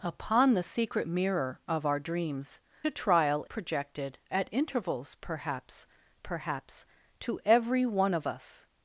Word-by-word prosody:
Upon 225 +9 +4
the 180 - +1
secret 225 0 -1
mirror 175 -6 0
of 160 -2 -1
our 145 0 +2
dreams 150 -3 -4 0.2
a 310 - +2
trial 155 - +3
projected 140 - -5
at 190 0 +1
intervals, 240 - -2
perhaps 145 -5 -6 0.4
perhaps, - - -6 0.4
to - - -3
every 240 +3 +5
one 195 -5 +2
of 165 - -2
us. - - -7
175 Hz, 130 wpm, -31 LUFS, 145-220 Hz, 0.4 s, every